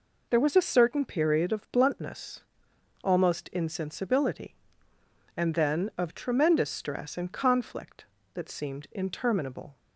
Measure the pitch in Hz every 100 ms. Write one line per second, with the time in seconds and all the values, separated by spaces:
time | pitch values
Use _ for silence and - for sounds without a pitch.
0 | _ _ _ 240 285 370 - 254 240 294
1 | 277 175 156 156 180 214 _ 240 269 -
2 | 151 - - - _ _ _ _ _ _
3 | - 185 180 170 - 185 160 - 151 -
4 | 185 262 269 - - _ _ _ _ _
5 | _ _ _ - 170 160 147 160 202 -
6 | 170 - - 247 320 302 147 - - 139
7 | 151 - 180 - 254 247 - - - -
8 | - _ _ - - - 143 139 - -
9 | 190 - 247 208 135 131 147 - _